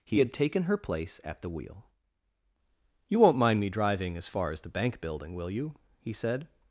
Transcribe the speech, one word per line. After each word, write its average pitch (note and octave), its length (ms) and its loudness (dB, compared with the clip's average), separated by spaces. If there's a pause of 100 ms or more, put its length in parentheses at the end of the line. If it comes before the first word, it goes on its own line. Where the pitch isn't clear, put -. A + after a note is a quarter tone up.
He - 160 0
had B2 140 2
taken D3+ 300 0
her G3 140 0
place E2 460 -6
at D#2 200 -10
the F2+ 60 -6
wheel. E2 400 -10 (1160)
"You G#3 120 0
won't F3+ 180 10
mind A#2 220 6
me G2+ 100 0
driving F#2+ 480 0
as E2 120 -10
far F2+ 220 -2
as D#2+ 100 -8
the E2+ 80 -14
bank G#2+ 300 -2
building, D#2+ 360 -8
will F2+ 160 -6
you?" C#3+ 240 -6 (240)
he A2 140 -8
said. B2 360 -4 (200)